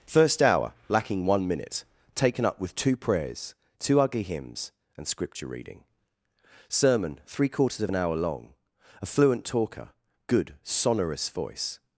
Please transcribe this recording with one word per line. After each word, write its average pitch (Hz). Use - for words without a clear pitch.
First 160
hour, 85
lacking 101
one 95
minute, -
taken 127
up 98
with 92
two 131
prayers, 76
two 143
ugly 131
hymns, 69
and 76
Scripture -
reading. 62
Sermon 107
three 139
quarters 127
of 98
an 92
hour 87
long. 76
A 98
fluent 131
talker, 110
good, 98
sonorous 92
voice. -